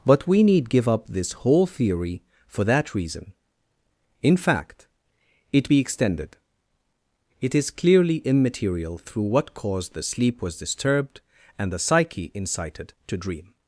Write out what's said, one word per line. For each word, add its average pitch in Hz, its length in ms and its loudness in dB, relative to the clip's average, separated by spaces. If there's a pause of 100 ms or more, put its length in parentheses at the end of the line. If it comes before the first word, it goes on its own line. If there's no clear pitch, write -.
But 139 220 4
we 196 160 4
need 185 260 4
give 123 180 2
up 113 200 0
this 90 260 -6
whole 165 340 2
theory 87 560 -4 (240)
for - 160 -4
that 127 320 0
reason. 90 380 -8 (880)
In 165 160 4
fact, - 500 -4 (640)
it 139 180 2
be 143 120 4
extended. 95 580 -4 (1040)
It 131 140 -4
is 147 160 -2
clearly 175 480 2
immaterial 104 760 0
through - 260 -6
what 107 300 0
cause 95 360 -6
the - 140 -12
sleep 120 380 -2
was 87 160 -6
disturbed 139 640 -4 (360)
and 101 140 -4
the 87 80 -6
psyche 160 540 0
incited 85 600 -8 (140)
to 104 100 -6
dream. 92 360 -10 (160)